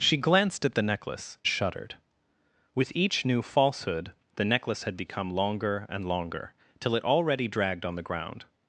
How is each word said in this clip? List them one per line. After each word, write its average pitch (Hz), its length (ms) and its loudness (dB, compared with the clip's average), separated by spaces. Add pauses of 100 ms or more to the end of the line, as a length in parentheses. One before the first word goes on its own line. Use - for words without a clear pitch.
She - 160 4
glanced 180 480 4
at 127 80 2
the 117 80 4
necklace - 640 -4
shuddered. - 480 -2 (800)
With 131 200 0
each 185 300 0
new 123 160 2
falsehood, 110 720 0 (240)
the 107 80 0
necklace 113 380 0
had 101 120 -4
become 92 360 -6
longer 101 580 0
and 98 160 -6
longer, 87 480 -4 (280)
till 117 140 0
it 117 80 0
already 139 460 2
dragged 95 380 0
on 87 100 -4
the 87 60 -6
ground. 85 420 -6 (240)